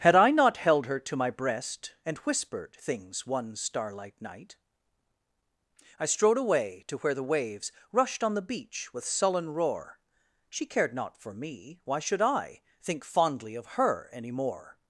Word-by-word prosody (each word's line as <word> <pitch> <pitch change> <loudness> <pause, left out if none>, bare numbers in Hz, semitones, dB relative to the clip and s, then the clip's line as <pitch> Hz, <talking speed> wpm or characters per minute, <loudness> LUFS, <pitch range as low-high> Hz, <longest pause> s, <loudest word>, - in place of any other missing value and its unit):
Had 170 +1 +9
I 200 +7 +11
not 285 -6 +7
held 155 -5 +4
her 135 0 -2
to 145 - -6
my 125 -2 +1
breast, 130 +1 -4
And 160 -1 -4
whispered 295 -2 -2
things 95 +4 -5
one 125 -4 -4
starlight 100 -1 -5
night? - - -14 1.4
I - - -3
strode 215 +8 +5
away 190 - +1
to 140 - -5
where 140 - +1
the 135 +1 -6
waves 110 -10 -1 0.2
Rushed 255 +1 +2
on 220 -2 +2
the 205 - -1
beach 235 +4 -7
with 120 - -8
sullen 180 -5 +1
roar, 165 +1 -2 0.5
She - - -4
cared - - +1
not - - -6
for 110 - -13
me, 150 - -12
why 140 +3 -1
should 195 +6 -1
I 230 +6 +1 0.2
Think - - -4
fondly 135 -11 +1
of 120 - -11
her 260 -1 +2
any 120 0 -10
more? 130 +1 -5
150 Hz, 170 wpm, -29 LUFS, 125-200 Hz, 1.4 s, I